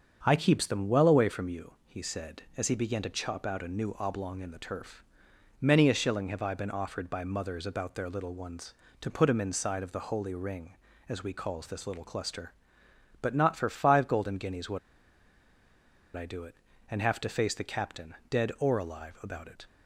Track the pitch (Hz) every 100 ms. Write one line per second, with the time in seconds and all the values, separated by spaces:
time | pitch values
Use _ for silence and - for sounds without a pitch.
0 | _ _ - 151 170 160 - 101 98 127
1 | 160 147 104 - 90 85 - - _ 98
2 | - - 80 - - - 117 113 117 113
3 | 95 - - 98 104 95 90 95 110 -
4 | 98 98 92 95 90 82 - 92 - -
5 | _ _ - - _ _ 135 151 147 113
6 | 123 104 95 101 101 92 101 98 95 -
7 | 90 92 92 98 95 87 95 98 90 -
8 | 90 95 90 90 90 85 - _ - _
9 | - - 156 113 98 95 104 95 95 95
10 | - 110 95 90 98 92 82 - _ _
11 | - 98 98 - 104 85 - - - 87
12 | 82 - - - 87 _ _ _ - -
13 | _ - 127 131 160 - 113 - 143 143
14 | 127 113 101 98 98 90 87 98 _ _
15 | _ _ _ _ _ _ _ _ _ _
16 | _ 90 85 90 82 - _ _ - 107
17 | 113 - 113 - 107 - 98 - 101 -
18 | 80 - _ 123 117 - 143 117 85 78
19 | 80 - 101 87 - - - _